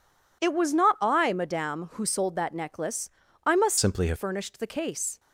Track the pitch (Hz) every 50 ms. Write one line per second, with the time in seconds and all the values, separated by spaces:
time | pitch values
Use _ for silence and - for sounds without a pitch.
0 | _ _ _ _ _ _ _ _ 330 349 294 349 349 294 285 320 359 415 - -
1 | 202 214 277 330 330 254 185 180 175 151 175 165 156 151 147 160 180 170 - -
2 | 220 - - 208 190 190 170 180 170 - - 165 160 151 - - 156 180 240 -
3 | - - _ _ _ _ _ _ _ 294 339 370 440 427 - - - 98 - -
4 | 90 82 82 - - 190 190 196 196 - - - - - - 294 330 262 165 -
5 | - - - _ _ _